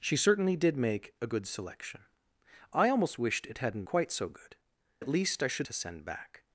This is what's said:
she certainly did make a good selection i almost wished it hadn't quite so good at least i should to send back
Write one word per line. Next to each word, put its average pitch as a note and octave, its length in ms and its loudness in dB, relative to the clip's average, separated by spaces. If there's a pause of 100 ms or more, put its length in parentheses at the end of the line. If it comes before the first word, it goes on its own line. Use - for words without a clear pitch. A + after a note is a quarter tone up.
she - 160 0
certainly G3 380 4
did E3 200 4
make A2+ 460 0
a A#2 60 -4
good G#2+ 200 -2
selection - 540 -10 (720)
i F#3+ 160 4
almost A#3+ 300 2
wished A#2 280 0
it - 120 -12
hadn't G#2+ 260 -2
quite E3+ 280 0
so - 160 -2
good - 280 -16 (440)
at - 80 -10
least F3 360 0
i C3 40 2
should C3+ 200 -2
to - 80 -10
send E2+ 300 -8
back - 400 -12 (120)